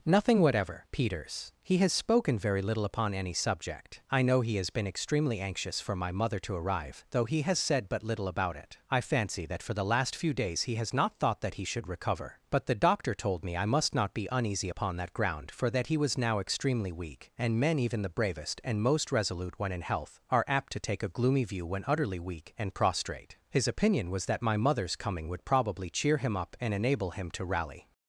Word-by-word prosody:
"Nothing 205 +5 +6
whatever, 100 - +3
Peters. 100 - -3
He 185 - +2
has 185 -2 +5
spoken 225 - +3
very 100 -1 +1
little 110 +1 0
upon 105 +1 -1
any 95 -2 -4
subject. - - -3
I 135 -1 +4
know 130 0 +5
he 115 -2 -1
has 95 -3 -1
been 110 -4 -1
extremely 135 +5 0
anxious 95 -1 -3
for 100 - -3
my 90 -1 -3
mother 105 +2 -1
to 95 +1 -5
arrive, 85 -2 -4
though 120 -1 +2
he 155 +5 0
has 185 +2 +2
said 135 - +2
but 110 +2 -2
little 110 -3 -3
about 90 -2 -1
it. 75 - -16
I - - +4
fancy - - 0
that - - -6
for 115 - -5
the 100 -2 -1
last 120 +5 +2
few 160 -3 0
days 85 -10 0
he 120 - -3
has 115 -2 -2
not - - +1
thought - - +1
that - - -3
he 100 - -7
should 115 +1 -3
recover. 90 -2 -4
But - - +1
the - - +2
doctor - - +3
told 95 -4 -3
me 85 -1 -4
I 100 +3 0
must 150 +7 +3
not 100 - 0
be 105 -4 -3
uneasy 105 -7 0
upon 90 +1 -3
that 90 0 -6
ground, 90 -8 -2
for 125 - 0
that 125 0 0
he 160 +1 +2
was 145 -5 +1
now 115 -4 +2
extremely 105 -1 0
weak, 80 -6 -11
and 115 -1 +1
men, 155 +5 +3
even 120 -4 0
the 95 - -2
bravest 85 - -2
and 105 -2 -1
most 145 +7 +3
resolute 90 -4 -1
when 100 -2 -2
in 90 - -5
health, - - -4
are - - +4
apt - - +1
to - - -4
take - - -3
a - - -1
gloomy 130 +7 +3
view 95 -6 -6
when 95 +3 -4
utterly 140 - +1
weak 85 -3 -9
and 100 -4 -4
prostrate. - - 0
His - - +2
opinion 195 - +2
was 95 -2 -3
that - - 0
my 110 -2 +2
mother's 105 -5 +2
coming 85 -7 -5
would 90 +2 -7
probably 105 -9 +1
cheer 150 - +3
him 130 -8 -1
up 90 - -6
and 115 -4 -2
enable 100 -2 +1
him 90 0 -7
to - - -5
rally. 85 -6 -4
105 Hz, 230 wpm, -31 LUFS, 95-125 Hz, -, Nothing